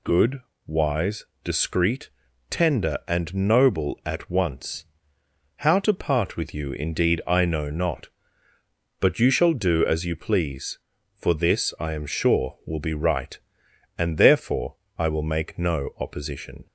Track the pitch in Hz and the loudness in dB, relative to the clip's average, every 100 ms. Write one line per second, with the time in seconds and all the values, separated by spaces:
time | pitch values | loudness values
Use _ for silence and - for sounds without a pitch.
0 | - 87 117 131 _ _ - 78 76 76 | 2 4 2 0 _ _ -4 0 0 0
1 | 92 107 - _ - - - 92 92 131 | -2 -4 -14 _ -4 -4 -2 2 2 0
2 | - _ _ _ _ - 165 135 82 73 | -10 _ _ _ _ 0 2 2 0 -4
3 | - 87 82 95 98 120 135 82 73 - | -2 -2 -2 -2 2 4 4 2 -4 -4
4 | - 78 - 90 85 67 - - _ _ | -6 -8 -2 0 0 -4 -12 -14 _ _
5 | _ _ _ _ _ _ 147 190 208 185 | _ _ _ _ _ _ 2 2 2 -2
6 | - 131 95 - 78 76 69 67 80 80 | 0 0 0 -4 -6 -4 -6 -4 -4 0
7 | 85 85 - 90 90 80 73 78 90 71 | 2 2 2 2 2 0 -2 -2 -2 -4
8 | - _ _ _ _ _ _ _ _ _ | -12 _ _ _ _ _ _ _ _ _
9 | 95 87 123 - 170 143 95 82 67 82 | -2 2 2 4 2 2 2 2 2 0
10 | 90 80 - 101 76 65 - - _ _ | -2 -6 -2 0 0 -6 -10 -12 _ _
11 | _ _ 90 80 85 104 - - 80 78 | _ _ 0 2 2 0 -2 -4 -6 -4
12 | 73 - 127 98 65 - - 80 80 76 | -6 0 2 2 0 -8 -6 -4 -2 0
13 | 80 71 62 - _ _ _ _ _ - | 0 0 -4 -16 _ _ _ _ _ -4
14 | 85 80 117 147 - 69 62 _ _ - | -2 6 6 6 0 -4 -4 _ _ -4
15 | 82 78 78 80 78 - 87 80 69 - | -2 0 -2 -2 -4 -2 -2 0 -4 -6
16 | - - 73 71 - - - | -6 -6 -8 -8 -10 -16 -18